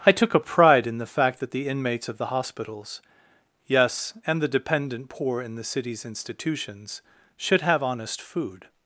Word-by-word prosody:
I 195 - +10
took 230 +3 +2
a - - +7
pride 150 -8 +7
in 115 0 -5
the 115 - -6
fact 130 +3 +1
that 130 -2 -7
the 135 +2 -4
inmates 125 -3 -3
of 115 - -8
the - - -4
hospitals, 110 -4 -6 0.7
yes, 130 -3 +3
and 160 0 0
the 150 - +2
dependent 135 -3 -2
poor 125 -3 -3
in 115 -2 -10
the 115 - -10
city's 120 -2 -5
institutions, 110 -2 -7 0.4
should 190 -1 +3
have 165 -5 +3
honest 125 -4 -4
food. 95 0 -8
130 Hz, 175 wpm, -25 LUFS, 115-140 Hz, 0.7 s, I